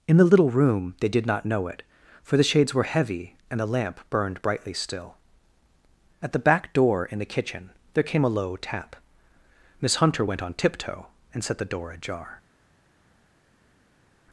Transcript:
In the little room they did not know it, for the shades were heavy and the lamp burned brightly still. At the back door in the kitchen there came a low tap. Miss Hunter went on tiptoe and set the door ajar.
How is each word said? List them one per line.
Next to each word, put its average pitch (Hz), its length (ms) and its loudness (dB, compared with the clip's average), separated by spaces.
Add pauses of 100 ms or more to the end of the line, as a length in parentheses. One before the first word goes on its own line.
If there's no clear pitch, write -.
In 160 100 6
the 185 80 10
little 175 240 6
room 117 500 2
they 110 100 0
did 110 160 0
not 104 200 -2
know 107 220 -2
it, - 160 -12 (400)
for - 140 0
the 143 60 6
shades 143 300 2
were 131 100 2
heavy 101 540 -4 (120)
and 120 100 -4
the 110 60 -2
lamp 107 340 -4 (100)
burned 98 340 -2
brightly 104 300 -4
still. - 440 -10 (1040)
At 151 100 -8
the 143 60 -2
back 156 340 2
door 113 340 4
in 104 120 -8
the 104 160 -8
kitchen 92 360 -6 (220)
there 151 120 0
came 147 200 2
a 117 100 2
low 95 220 -4
tap. - 400 -12 (840)
Miss 131 160 -2
Hunter 156 280 2
went 101 200 -4
on 87 120 -8
tiptoe - 540 -4 (260)
and 120 100 -6
set - 140 -6
the 104 60 -6
door 85 280 -8
ajar. 85 400 -12 (2000)